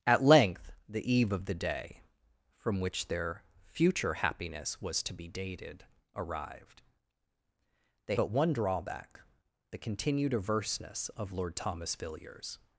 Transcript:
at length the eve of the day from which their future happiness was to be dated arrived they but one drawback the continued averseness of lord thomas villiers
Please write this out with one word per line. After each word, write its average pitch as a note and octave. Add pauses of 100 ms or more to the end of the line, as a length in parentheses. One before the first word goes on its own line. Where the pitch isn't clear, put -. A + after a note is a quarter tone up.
at A#2+
length C3 (180)
the G#2+
eve A#2+
of F#2+
the G2
day E2 (540)
from G2+
which -
their E2+ (200)
future D#3+
happiness D2+
was E2+
to -
be F2
dated E2+ (300)
arrived - (1300)
they G#2+
but F#2+
one D3
drawback F#2+ (500)
the G#2
continued C#3+
averseness G#2
of G2
lord F2+
thomas E2+
villiers - (200)